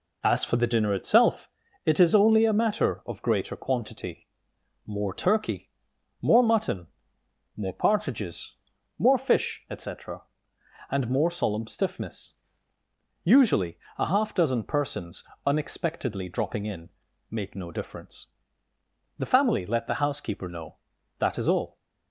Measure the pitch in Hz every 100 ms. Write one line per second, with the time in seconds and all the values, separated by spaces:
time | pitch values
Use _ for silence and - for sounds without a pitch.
0 | _ _ 110 123 - 127 117 113 107 98
1 | - 226 226 - - _ _ _ - 156
2 | 170 196 214 220 226 208 226 - 113 87
3 | - 98 - 104 - - - 123 117 -
4 | 90 80 _ _ _ _ _ _ - 104
5 | 104 - 180 214 - 98 _ _ _ _
6 | _ _ 123 220 233 226 - 95 85 _
7 | _ _ _ _ _ - 95 - 185 214
8 | - 117 92 - - _ _ _ _ -
9 | 214 269 - 233 - - _ 107 - 90
10 | - 85 _ _ _ _ _ - - 139
11 | 117 131 165 - 117 107 117 - 190 -
12 | 95 - - _ _ _ _ _ _ _
13 | _ _ 165 262 240 127 87 - - -
14 | 104 190 220 - 151 123 - 147 143 -
15 | 87 - - - - 151 - - 160 -
16 | 120 98 92 104 107 107 104 87 82 _
17 | _ _ _ 117 98 98 85 92 - 85
18 | 85 - - _ _ _ _ _ _ _
19 | _ - 131 262 277 120 90 117 - 120
20 | 147 139 - 98 90 87 80 _ _ _
21 | _ _ 98 - 117 185 87 _ _ _
22 | _